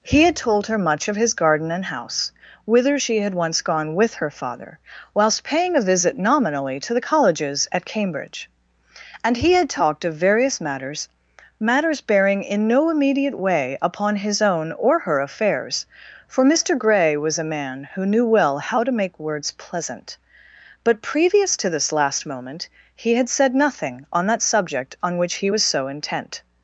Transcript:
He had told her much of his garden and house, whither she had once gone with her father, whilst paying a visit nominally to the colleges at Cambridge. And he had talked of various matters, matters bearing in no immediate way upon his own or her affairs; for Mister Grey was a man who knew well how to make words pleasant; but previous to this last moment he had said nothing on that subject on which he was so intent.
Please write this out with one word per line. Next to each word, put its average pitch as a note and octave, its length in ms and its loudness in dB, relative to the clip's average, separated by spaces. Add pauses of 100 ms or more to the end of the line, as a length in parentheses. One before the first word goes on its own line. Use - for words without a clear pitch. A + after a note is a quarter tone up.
He D4 200 4
had E4+ 120 4
told G#3 300 0
her A3 140 -2
much D#3 280 0
of G#3 80 -2
his A3 200 0
garden D#3 340 2
and F3+ 160 -4
house, - 460 -6 (340)
whither B3 320 2
she A#3 240 -2
had G3+ 160 -2
once E3 280 -2
gone D#3 340 -2
with A3+ 180 0
her D3+ 160 -4
father, B2 480 -10 (340)
whilst G#3+ 300 2
paying F4 320 0
a C#4 60 4
visit F#3 360 2
nominally D3+ 640 0
to - 160 -6
the B3 60 0
colleges D#3+ 720 2
at F#3 120 -2
Cambridge. - 640 -6 (760)
And A#3 120 2
he D#4+ 180 4
had F4+ 140 4
talked D#3 360 0
of D#3+ 100 -2
various G#3+ 460 2
matters, C#3 480 -6 (500)
matters C4+ 420 0
bearing G3 440 2
in G#3+ 240 0
no D4 220 4
immediate C#4 460 0
way D3+ 460 0
upon G#3 320 0
his G3+ 260 -4
own E3 300 2
or D#4 300 2
her D3+ 180 0
affairs; C#3 680 -2 (440)
for C4 160 2
Mister E4 320 4
Grey G3 400 4
was D#3 200 -2
a D#3+ 140 -4
man C#3 380 -6
who F#3+ 180 -4
knew A3 180 2
well F3 340 4
how A3 260 -2
to B3+ 80 0
make G3+ 260 -2
words D3+ 380 -6
pleasant; - 600 -10 (680)
but A3+ 180 2
previous F4+ 540 2
to F#3+ 160 -2
this D3+ 200 -2
last D3 320 0
moment C3+ 460 -10 (260)
he A#3 200 0
had B3 140 0
said C4+ 260 0
nothing D3+ 580 -2
on F3 140 0
that A3+ 160 0
subject D3 580 -2
on F3+ 160 -2
which F3 240 -2
he G3 80 0
was G#3 160 0
so C3+ 240 -2
intent. D3 560 -8 (220)